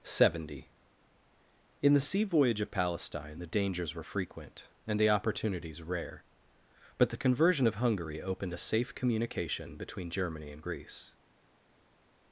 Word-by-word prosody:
Seventy 75 -5 +3 1.1
In 145 0 +7
the 145 - +6
sea 190 +9 +7
voyage 145 - +3
of 105 - -3
Palestine, 85 -3 -2
the 90 - -7
dangers 90 -2 -1
were - - -8
frequent, - - -7 0.2
and 105 -1 -1
the 110 0 +5
opportunities 100 -6 -1
rare: 85 +1 -6 0.8
but 125 - +5
the 115 - -6
conversion 135 +3 +3
of 110 -1 +1
Hungary 85 -11 -1
opened 95 -1 -5
a 85 - +1
safe 115 +2 +2
communication 115 - -2
between 85 -2 -8
Germany 80 -5 -4
and 75 +1 -14
Greece. 80 - -7
100 Hz, 135 wpm, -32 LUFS, 85-120 Hz, 1.1 s, In